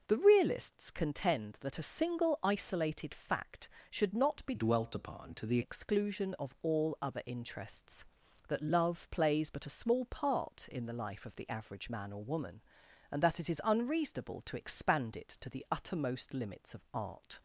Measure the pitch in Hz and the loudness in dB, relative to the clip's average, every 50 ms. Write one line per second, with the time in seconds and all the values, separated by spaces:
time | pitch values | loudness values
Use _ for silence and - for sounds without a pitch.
0 | _ - 214 240 370 403 415 403 320 - - - - - _ - - - - - | _ 2 2 8 10 10 10 10 8 6 4 2 0 -2 _ -2 -2 -2 0 0
1 | 170 151 143 - - 190 160 120 107 104 104 - - 269 - - 151 - - - | 0 0 0 2 2 2 2 2 -2 -8 -10 -6 -6 -4 -2 0 0 0 2 2
2 | 320 349 349 330 339 330 302 - - 196 208 202 - - 196 170 160 156 156 - | 2 0 2 2 2 2 2 2 2 0 2 2 2 0 2 2 0 0 -2 -4
3 | - 143 - - - - - - - - - - - - - - - - - - | -8 -8 -10 -12 -4 -4 -4 -4 -4 -12 -14 -16 -16 -16 -16 -20 -20 -10 0 0
4 | 214 185 202 226 262 294 - - - - 254 202 113 110 117 117 113 117 - - | 0 2 4 2 2 2 2 -2 -6 -6 -2 0 4 4 4 4 2 -2 -6 -8
5 | - - - - - - - - - 110 120 120 117 _ - - - - 208 202 | -8 -8 -14 -14 -14 -14 -10 -8 -2 2 2 2 2 _ -6 -6 -2 0 0 2
6 | 208 208 196 - 196 190 180 - 139 131 - _ - 160 160 156 156 160 151 _ | 2 0 -2 -2 -4 -4 -2 -6 -6 -8 -8 _ -2 0 2 2 2 0 -2 _
7 | - 139 - - - - 123 120 117 - - - 95 - - - _ - - - | -6 -6 -6 -6 -8 -6 -6 -6 -6 -8 -8 -10 -8 -8 -8 -8 _ -8 -10 -10
8 | - - _ _ _ _ _ - _ - 151 - 151 151 170 170 170 175 175 - | -10 -12 _ _ _ _ _ -20 _ -6 -4 -2 0 2 2 2 2 2 0 -4
9 | - _ - - 160 151 151 156 156 - - - - 147 - - - 233 240 254 | -8 _ 0 2 2 4 4 2 0 -2 -4 -6 -6 -4 -4 -2 2 2 2 2
10 | 247 _ - - - 285 254 147 82 - _ - - - - 131 117 113 117 120 | 0 _ -6 -2 0 0 0 0 -2 -4 _ -10 -10 -6 -6 -6 -4 -4 -4 -4
11 | 110 101 95 - - 113 - - - - 117 110 - - 104 98 - - 117 107 | -4 -4 -6 -8 -12 -12 -10 -10 -8 -6 -6 -6 -6 -8 -10 -10 -8 -8 -6 -6
12 | 101 98 101 104 107 117 151 165 127 87 85 - _ _ - - - - - - | -6 -6 -8 -8 -6 -4 -4 -4 -4 -6 -10 -14 _ _ -20 -20 -20 -20 -20 -20
13 | - _ - 143 160 170 - - 160 - 131 - - 220 214 226 240 247 311 330 | -10 _ -2 2 2 2 2 0 -2 -2 -2 0 2 2 2 2 2 0 0 0
14 | 302 - - 135 - - - - - - - - _ - - - - - 165 147 | 0 -2 -2 -4 -6 -6 -8 -6 -6 -6 -6 -2 _ 0 0 2 2 2 2 2
15 | 123 110 110 - - - - - - 123 - 131 - _ - - - - 196 165 | 0 -4 -6 -10 -10 -10 -12 -10 -10 -10 -10 -10 -4 _ -4 -2 -2 -4 -2 0
16 | 143 123 127 127 - - - 131 117 101 92 - - - - 107 - _ - 123 | 0 0 0 -2 -4 -4 -2 -4 -4 -4 -6 -10 -10 -12 -12 -12 -12 _ -6 -4
17 | 104 92 85 - _ _ - - | -4 -4 -8 -12 _ _ -10 -10